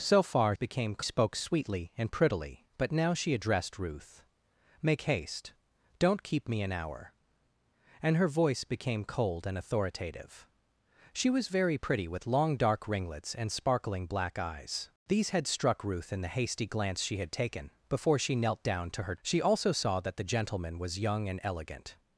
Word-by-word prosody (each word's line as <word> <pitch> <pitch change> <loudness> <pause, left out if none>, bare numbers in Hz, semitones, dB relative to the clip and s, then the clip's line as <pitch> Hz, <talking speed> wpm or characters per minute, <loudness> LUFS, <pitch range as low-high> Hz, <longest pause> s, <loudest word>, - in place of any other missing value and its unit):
So 200 -1 +7
far 115 - +3
became 110 -1 -3
spoke 110 - +2
sweetly 100 - -1
and 115 -2 -2
prettily. 80 - +1
But - - 0
now 165 +2 +3
she 160 -3 +1
addressed 110 -3 0
Ruth. 80 -6 -9 0.6
"Make 155 -1 +3
haste. 125 - -2 0.4
Don't 190 +3 +4
keep 150 -4 -2
me 110 -3 -1
an 95 -1 -2
hour." 80 -4 -7 0.9
And 160 0 +4
her 185 +2 +5
voice 155 -3 +3
became 115 -4 -3
cold 95 -7 -1
and 95 -1 -3
authoritative. 95 +1 -4 0.7
She 255 - +3
was 225 -8 +1
very 180 -6 +3
pretty, 95 -4 0
with 90 +6 -7
long 145 +3 +3
dark 110 0 +3
ringlets 90 -8 -3
and 115 -3 -4
sparkling 110 -8 0
black 95 -2 -3
eyes. 80 -5 -4 0.2
These 200 +3 +3
had 170 -9 +1
struck - - +2
Ruth 95 -2 -4
in 100 - -3
the 90 +3 -6
hasty 120 -2 0
glance 100 -3 -2
she 105 - 0
had 100 -5 -5
taken, 115 - -3 0.2
before 155 -4 +3
she 135 +1 +1
knelt 115 -2 +1
down 90 -2 -1
to 105 +2 -5
her. 90 -3 -3
She 170 - +3
also 205 +1 +4
saw 95 -10 +2
that 95 0 -5
the 95 -4 -4
gentleman 100 -7 -2
was 90 +2 -4
young 105 -1 0
and 95 -1 -5
elegant. 90 -6 -7
110 Hz, 175 wpm, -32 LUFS, 95-145 Hz, 0.9 s, So